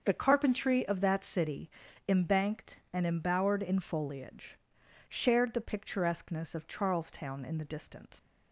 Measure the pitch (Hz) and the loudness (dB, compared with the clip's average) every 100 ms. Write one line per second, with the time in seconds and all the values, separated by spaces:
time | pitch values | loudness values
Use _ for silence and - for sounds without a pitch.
0 | - 180 - 277 277 247 262 254 - 190 | 2 2 4 4 4 2 2 2 2 2
1 | 190 196 - - 156 143 156 - - - | 2 2 0 0 -2 -4 -10 -18 -20 -10
2 | - 190 170 190 202 220 - - _ 180 | 2 2 4 2 2 -4 -10 -16 _ -2
3 | 175 170 175 180 196 202 196 190 - 156 | 0 0 0 2 2 0 0 -2 0 -4
4 | 147 135 - - - - _ _ _ - | -4 -6 -12 -16 -20 -20 _ _ _ -20
5 | - - - 240 247 226 - 202 - 202 | -12 0 4 4 2 0 -4 -8 -4 0
6 | 170 170 - 160 160 160 - - 196 175 | 0 0 -4 -6 -4 -8 -8 -4 0 0
7 | 160 - 139 139 131 160 151 151 - - | -2 -8 -8 -8 -4 -4 -4 -8 -8 -14
8 | - - _ _ _ | -16 -20 _ _ _